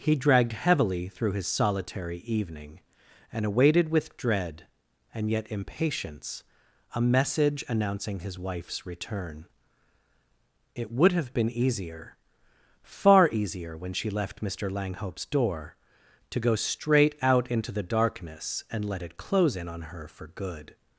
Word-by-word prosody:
He 155 - +3
dragged 130 -5 +5
heavily 110 - +2
through 105 0 -2
his 100 -3 -3
solitary 95 -3 -1
evening, 85 -9 -5 0.5
and 110 -2 -3
awaited 145 +10 +5
with 160 -1 0
dread 90 -8 -2 0.5
and 110 -1 -3
yet 110 0 -1
impatience 105 - -4 0.5
a 120 - -1
message 140 +4 +3
announcing 100 -4 -2
his 95 0 -8
wife's 90 -2 -6
return. 90 -3 -7 1.3
It 120 -3 -6
would 160 +11 +6
have 155 -8 -2
been 115 -2 +1
easier 100 -10 -3 0.7
far 195 -3 +7
easier 90 - -4
when 90 +3 -8
she 100 +4 -2
left 105 +1 -4
Mister 100 -1 -3
Langhope's 95 -1 -6
door, 110 - -1 0.5
to 125 - -2
go 115 -1 +3
straight 150 +6 +4
out 130 -1 +3
into 115 -2 -1
the 105 +1 -3
darkness 90 -6 -2
and 105 -2 -3
let 95 -3 -4
it 85 -1 -11
close 180 -8 +2
in 85 -2 -7
on 85 0 -8
her 80 -3 -11
for 80 -1 -15
good. 80 -3 -9
105 Hz, 140 wpm, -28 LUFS, 90-125 Hz, 1.3 s, far